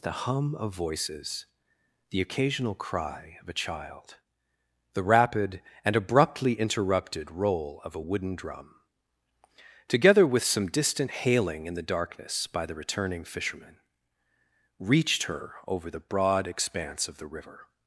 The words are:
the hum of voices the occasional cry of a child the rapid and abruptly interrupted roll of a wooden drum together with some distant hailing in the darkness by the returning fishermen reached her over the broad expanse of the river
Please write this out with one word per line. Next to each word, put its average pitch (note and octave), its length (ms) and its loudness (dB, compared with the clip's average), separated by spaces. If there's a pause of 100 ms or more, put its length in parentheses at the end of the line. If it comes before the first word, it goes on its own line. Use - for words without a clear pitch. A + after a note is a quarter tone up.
the - 240 -6
hum C#3+ 300 0
of G#2 180 -6
voices D#2+ 720 -6 (640)
the F#2 120 0
occasional C3 520 0
cry D#2 680 -6
of - 80 -16
a E2+ 60 -10
child D2 640 -8 (800)
the G2 80 0
rapid G#2 580 4 (240)
and G#2 100 2
abruptly B2 580 4
interrupted F#2+ 800 0
roll E2 540 -2
of - 100 -10
a E2 80 -6
wooden F#2 360 -4
drum C#2+ 400 -12 (1120)
together F3+ 400 8
with B2 160 2
some G2+ 240 0
distant C#3+ 420 -2
hailing F2+ 560 0
in F2 80 -6
the E2+ 80 -6
darkness - 640 -4
by E2 220 -4
the D#2+ 80 -10
returning F2 480 -4
fishermen - 540 -10 (1000)
reached C3+ 460 2
her - 320 -8 (100)
over E2+ 240 -4
the E2 160 -12
broad F#2+ 400 2
expanse D#2+ 640 -6
of D#2 100 -16
the D#2 100 -12
river D2+ 400 -14 (200)